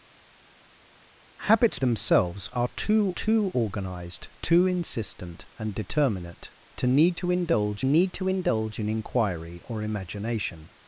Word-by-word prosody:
Habits 225 +1 +4
themselves 100 -6 +2
are 120 0 0
too 210 -3 +2
too 215 -2 +1
organized, 95 -6 -4
too 175 +2 +5
insistent 115 - -1
and 110 -2 -5
determinate 105 - -2 0.2
to - - -1
need 155 +7 +4
to 180 0 -1
indulge 135 - 0
need 165 +8 +3
to 190 -1 -2
indulge 110 - -1
in 105 0 -2
inquiry 95 -7 -3
or 110 -3 -6
imagination. 105 -4 -4
115 Hz, 115 wpm, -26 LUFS, -, 0.2 s, too